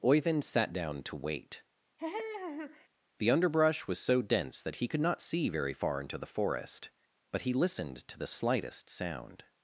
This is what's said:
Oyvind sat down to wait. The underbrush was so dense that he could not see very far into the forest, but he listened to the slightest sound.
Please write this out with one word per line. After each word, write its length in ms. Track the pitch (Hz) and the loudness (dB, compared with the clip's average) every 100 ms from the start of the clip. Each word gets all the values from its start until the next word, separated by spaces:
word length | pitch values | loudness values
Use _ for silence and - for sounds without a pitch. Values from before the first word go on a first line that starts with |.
Oyvind 400 | 117 151 165 156 | 6 6 6 2
sat 300 | 135 120 104 | 4 4 2
down 300 | 87 82 71 | 0 -2 -4
to 120 | - | -6
wait. 480 | 76 73 73 - - _ _ _ _ 320 403 440 415 359 294 302 - _ _ _ _ | -4 -2 -2 -6 -16 _ _ _ _ -6 -4 -6 -6 -8 -8 -10 -14 _ _ _ _
The 140 | 104 | 2
underbrush 560 | 147 175 160 156 160 - | 4 4 4 4 2 -4
was 100 | 92 | -2
so 240 | - 127 | 2 2
dense 400 | 107 104 67 - | 4 0 0 -4
that 180 | - - | -6 -4
he 100 | 123 | -2
could 120 | 147 | 0
not 220 | 165 - | 0 0
see 260 | - 175 135 | -2 0 0
very 260 | 78 69 | 0 -2
far 280 | 67 80 69 | 0 0 0
into 160 | 69 73 | -4 -8
the 80 | - | -6
forest, 640 | - 101 64 - - - _ _ _ _ | -2 0 0 -4 -6 -8 _ _ _ _
but 100 | 95 | -4
he 120 | 127 | 0
listened 540 | 127 180 - 76 64 - | 2 2 0 -4 -8 -12
to 80 | - | -6
the 100 | - | -4
slightest 600 | - 117 123 64 - - | 0 2 0 0 -6 -6
sound. 560 | - 90 69 57 - - _ | -4 -4 -4 -10 -16 -20 _